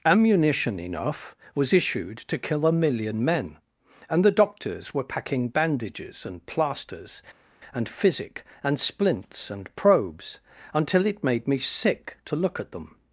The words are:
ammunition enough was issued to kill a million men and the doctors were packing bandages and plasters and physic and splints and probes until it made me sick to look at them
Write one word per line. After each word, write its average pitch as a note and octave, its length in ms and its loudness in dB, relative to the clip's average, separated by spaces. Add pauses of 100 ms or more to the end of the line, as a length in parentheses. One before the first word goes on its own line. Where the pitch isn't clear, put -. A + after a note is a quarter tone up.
ammunition E3 760 4
enough F2+ 560 -6 (180)
was C#3+ 180 0
issued A2 460 0
to - 220 -6
kill D3+ 260 -2
a D#3+ 60 4
million A#2 520 0
men B2+ 340 -2 (520)
and E3+ 160 4
the G#3 60 8
doctors - 640 0
were C#3 80 0
packing B2+ 440 -2
bandages C3 800 -2
and F2+ 220 -10
plasters B2 760 -4 (520)
and A#2 160 -2
physic - 560 -2 (180)
and C#3+ 160 0
splints - 720 -2
and G2 240 -12
probes G#2+ 640 2 (340)
until F3+ 320 2
it G#3 200 -2
made B2 240 0
me C#3 80 2
sick - 680 -2
to - 140 -6
look F3+ 240 -2
at - 140 -12
them D#2+ 260 -14 (140)